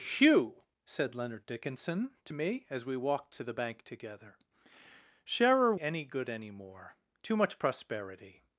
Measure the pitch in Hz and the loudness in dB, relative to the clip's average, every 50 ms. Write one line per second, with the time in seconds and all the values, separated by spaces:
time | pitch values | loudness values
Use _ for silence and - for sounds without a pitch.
0 | - - - - 269 311 302 226 123 110 - - _ _ _ _ _ - - - | -8 -8 2 6 8 8 8 8 6 2 -6 -16 _ _ _ _ _ -10 -4 -4
1 | 147 117 110 123 120 120 113 104 _ - 120 113 - 143 131 - - - 170 190 | -4 -2 -2 -6 -6 -6 -6 -10 _ -10 -10 -6 -6 -8 -8 -6 -6 -4 -2 -2
2 | 247 269 _ _ _ - 165 147 151 180 240 262 _ _ 139 127 117 131 131 127 | -4 -6 _ _ _ -10 -6 -4 -2 -2 -2 -6 _ _ -8 -6 -4 -4 -4 -2
3 | 123 139 143 135 - _ - - 123 117 113 120 120 117 110 - _ - 123 107 | 0 0 0 -2 -4 _ -12 -8 -8 -6 -4 -4 -4 -6 -6 -10 _ -16 -14 -12
4 | - 110 104 101 107 104 98 _ _ _ _ _ _ _ - - - - - - | -12 -12 -12 -14 -18 -20 -20 _ _ _ _ _ _ _ -20 -20 -20 -20 -20 -20
5 | _ _ _ _ _ - - - 233 247 262 262 254 233 214 170 156 151 165 160 | _ _ _ _ _ -8 2 4 6 6 8 6 6 4 4 2 0 -2 -2 -2
6 | 147 131 131 135 127 120 117 110 110 104 101 98 98 95 95 92 95 - - _ | -6 -4 -4 -4 -2 -2 -4 -6 -8 -10 -12 -12 -14 -14 -16 -16 -18 -20 -20 _
7 | _ _ _ _ - - 220 214 208 202 - _ - 135 127 - - _ 117 107 | _ _ _ _ -4 -2 2 2 2 2 2 _ 0 0 0 0 -8 _ -6 -6
8 | 101 95 95 92 101 98 - _ _ _ _ | -6 -8 -10 -14 -16 -20 -20 _ _ _ _